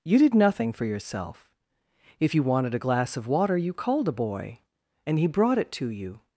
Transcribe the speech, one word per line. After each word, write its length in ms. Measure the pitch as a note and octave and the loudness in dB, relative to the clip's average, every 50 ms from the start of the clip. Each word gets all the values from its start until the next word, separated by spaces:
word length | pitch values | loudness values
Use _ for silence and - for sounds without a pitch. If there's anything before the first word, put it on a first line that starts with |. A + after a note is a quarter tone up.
| _ | _
You 140 | D#3+ G3 | 2 4
did 160 | C4 D4+ C#4+ A3+ | 4 6 6 6
nothing 400 | G#3+ G#3 G3+ G3 - A#2 A2+ A2 | 6 6 4 4 0 -4 -6 -4
for 120 | - A#2 | -4 -4
yourself. 640 | A2 G#2 G2+ - - - G2 F2+ F2 - - _ _ _ _ _ _ _ _ _ _ _ _ _ _ _ _ | -4 -4 -6 -8 -8 -8 -6 -6 -8 -10 -16 _ _ _ _ _ _ _ _ _ _ _ _ _ _ _ _
If 160 | D#3+ D3+ - | -2 2 2
you 80 | D#3 | 2
wanted 320 | C3+ C3 B2+ C3 B2+ B2 A#2+ | 2 2 2 2 0 0 -2
a 60 | A#2+ | -2
glass 380 | A#2+ B2+ B2 B2 B2 - - | 0 0 0 0 0 -2 -4
of 100 | C3 G#2+ | -8 -4
water 300 | A#2 C3+ E3 G3 G3 F#3 | -2 0 0 2 2 0
you 160 | F3 E3+ F3+ F3+ | 0 -2 -4 -6
called 340 | - - A#3+ C4 D#4 C4 | -4 -4 -2 -2 0 -2
a 60 | F3 A#2 | -2 -2
boy 460 | A2 A#2 G#2+ G2 F#2+ - G#2 A#2 _ _ _ _ _ _ _ _ _ _ | -2 -4 -4 -4 -6 -8 -10 -14 _ _ _ _ _ _ _ _ _ _
and 100 | D3+ D#3 | -2 0
he 80 | D#3 E3 | 0 0
brought 320 | E3 C#3+ G3 G#3+ A#3+ C4 | 0 2 2 2 2 2
it 140 | A#3 - - | 0 -2 -4
to 160 | - - C#3 | -6 -6 -6
you. 320 | A#2+ A2 G2+ G2 F#2 G2 A2 _ _ _ | -6 -6 -8 -10 -10 -12 -14 _ _ _